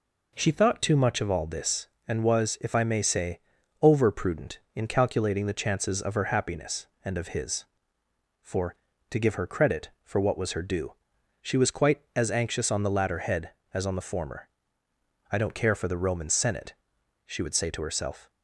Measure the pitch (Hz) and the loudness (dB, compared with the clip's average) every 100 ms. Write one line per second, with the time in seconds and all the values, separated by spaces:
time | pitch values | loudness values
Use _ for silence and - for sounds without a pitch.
0 | _ _ _ - 160 151 220 - - 147 | _ _ _ -2 0 4 2 2 2 4
1 | 127 - 104 92 80 80 - - - _ | 4 2 0 0 -2 -4 -2 -4 -6 _
2 | - 113 113 113 110 - - 117 113 110 | -6 0 2 4 2 -4 -2 0 2 0
3 | 98 101 87 87 _ _ _ _ 156 147 | 0 0 -2 -8 _ _ _ _ 6 8
4 | 117 - 95 80 - - _ - 110 - | 4 4 -2 -2 -8 -16 _ -8 -2 2
5 | 123 - 107 98 101 101 113 95 - 95 | 2 2 0 0 -2 -2 -2 -2 -2 -2
6 | - 101 98 107 - 82 - - - _ | -2 -2 0 -2 -2 -8 -8 -10 -10 _
7 | 95 90 80 82 62 - - _ _ _ | -6 -6 -4 -6 -6 -8 -10 _ _ _
8 | _ _ _ _ - 98 90 - _ _ | _ _ _ _ -4 -2 -2 -6 _ _
9 | _ 110 110 101 87 - 147 80 - _ | _ 0 0 0 -6 0 2 2 -8 _
10 | _ 101 101 - 92 85 95 90 67 - | _ 0 2 0 -4 -4 -4 -4 -4 -12
11 | _ _ _ _ - 131 127 - 147 151 | _ _ _ _ -2 2 2 4 2 2
12 | _ - 110 113 117 - - 104 101 98 | _ -2 0 0 -2 -2 -2 0 0 0
13 | 95 85 - 87 82 _ _ 98 98 92 | 0 -2 -2 -2 -4 _ _ -4 -2 -4
14 | - 92 73 - - _ _ _ _ _ | -4 -6 -6 -10 -16 _ _ _ _ _
15 | _ _ _ 107 107 - 113 101 90 87 | _ _ _ 0 0 2 0 2 -2 0
16 | 92 87 76 - 127 101 - - _ _ | -2 -2 -2 0 0 -2 -10 -20 _ _
17 | _ _ _ - 78 - 85 80 76 - | _ _ _ -6 -2 -2 -2 -4 -6 -4
18 | 67 - - _ | -6 -10 -20 _